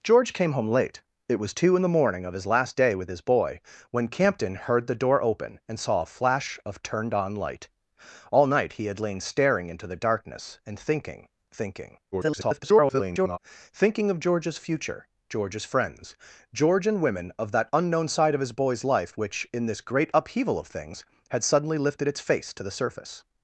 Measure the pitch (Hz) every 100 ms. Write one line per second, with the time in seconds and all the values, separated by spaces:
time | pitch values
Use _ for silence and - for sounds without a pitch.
0 | - 233 247 - 175 135 110 123 104 -
1 | _ _ - 110 104 - 175 180 185 165
2 | 123 92 90 92 95 117 135 - 127 95
3 | 90 87 - 123 80 - - - - 120
4 | 117 - 196 196 101 95 - 120 123 117
5 | 127 135 113 104 110 101 - 113 - 98
6 | 82 - 127 131 - - 107 98 - 113
7 | 113 104 95 104 80 65 - _ _ _
8 | - - - 127 139 139 92 - 104 101
9 | 107 95 - - 139 107 87 - 87 87
10 | 113 110 - - - - - 104 - 151
11 | - 58 - _ _ - 104 - - -
12 | _ 95 156 147 117 110 - 214 139 131
13 | 95 87 185 180 - - - - 208 220
14 | 208 175 180 175 165 156 - 160 - -
15 | - _ _ 113 98 104 - 131 98 65
16 | - - - - _ 117 156 190 190 208
17 | 151 92 90 - 110 113 113 151 180 165
18 | 160 - 156 143 127 117 135 123 131 117
19 | 87 - 104 - - 123 117 101 - 127
20 | 160 160 - 240 233 92 73 - 76 90
21 | - _ _ 127 - 147 151 156 143 -
22 | 143 - - - - - 98 - 123 -
23 | - - _ _